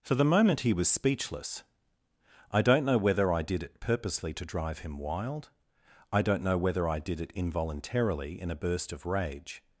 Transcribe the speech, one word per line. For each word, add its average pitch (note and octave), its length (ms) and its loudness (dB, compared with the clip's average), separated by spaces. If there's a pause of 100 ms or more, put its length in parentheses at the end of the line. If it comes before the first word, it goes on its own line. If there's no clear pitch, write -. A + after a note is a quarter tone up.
"For - 140 0
the C3+ 100 4
moment F3 360 4
he A#2 120 2
was F2 160 2
speechless. - 720 -4 (880)
I G#2+ 100 4
don't B2+ 240 6
know C3 120 4
whether G2 340 4
I E2 120 2
did E2 200 -2
it - 160 -14
purposely G2 540 -4
to D2+ 120 -10
drive D#2+ 340 -6
him D2+ 180 -8
wild. G2 540 -6 (600)
I G2+ 100 2
don't G2 220 2
know F#2 140 2
whether F2 320 0
I D#2 100 -2
did D#2+ 220 -6
it D#2+ 120 -8
involuntarily E2 1080 -2
in F2 100 -4
a E2 40 -4
burst F2 360 -4
of D#2 140 -10
rage. E2+ 580 -4 (160)